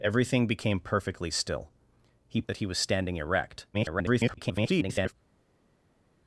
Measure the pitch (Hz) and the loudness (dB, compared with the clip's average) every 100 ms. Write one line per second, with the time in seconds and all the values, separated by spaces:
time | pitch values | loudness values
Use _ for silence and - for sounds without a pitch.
0 | 104 113 123 127 113 110 110 95 - 104 | 2 2 4 2 2 2 2 0 0 0
1 | 98 - 85 - - 65 - _ _ _ | 0 -4 -4 -4 -4 -6 -8 _ _ _
2 | _ _ _ 113 - 101 101 90 - 95 | _ _ _ -4 -2 -4 -4 -2 0 0
3 | 90 87 76 90 - - - 104 78 85 | 0 -4 0 0 0 -12 -6 -2 0 0
4 | 92 120 113 - - 90 110 185 95 - | 2 2 2 -2 -4 -2 0 0 0 0
5 | 92 _ _ _ _ _ _ _ _ _ | -2 _ _ _ _ _ _ _ _ _
6 | _ _ | _ _